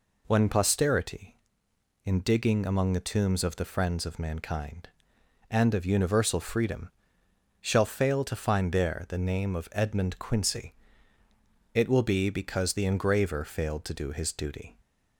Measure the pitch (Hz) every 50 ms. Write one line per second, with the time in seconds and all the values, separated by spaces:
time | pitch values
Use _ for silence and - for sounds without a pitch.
0 | _ _ _ _ _ - 113 107 107 101 - 107 98 - - - 147 147 131 90
1 | - - - - - - _ _ _ _ _ _ _ _ _ _ _ _ _ _
2 | _ 101 95 92 92 - 113 113 - 113 107 107 98 95 98 95 92 95 92 90
3 | - - - 107 101 95 92 90 - 85 - - 85 - - - 92 87 87 85
4 | - 82 - - 82 78 76 80 - - 85 76 73 73 76 85 - - _ _
5 | _ _ _ _ _ _ _ _ _ _ 113 113 117 117 107 95 90 92 101 101
6 | 98 87 104 113 110 - - 82 - - - 113 117 101 87 78 82 - _ _
7 | _ _ _ _ _ _ _ _ _ _ _ _ - - - 117 107 - - -
8 | 135 135 139 139 131 - 117 - - - 107 98 95 87 85 92 90 82 - -
9 | 90 - 90 90 90 92 92 95 98 101 92 85 - - - - 107 104 107 101
10 | 95 92 - - - - 120 110 95 - - 113 - - - _ _ _ _ _
11 | _ _ _ _ _ _ _ _ _ _ _ _ _ _ _ 113 117 - 131 131
12 | 120 113 98 95 95 101 98 101 92 - - 95 92 90 - 104 101 95 98 92
13 | - 98 101 104 101 85 76 73 76 - - - 80 76 76 76 - - 80 -
14 | 76 69 71 - 80 - - - 78 73 71 - - - - _ _ _ _ _
15 | _ _ _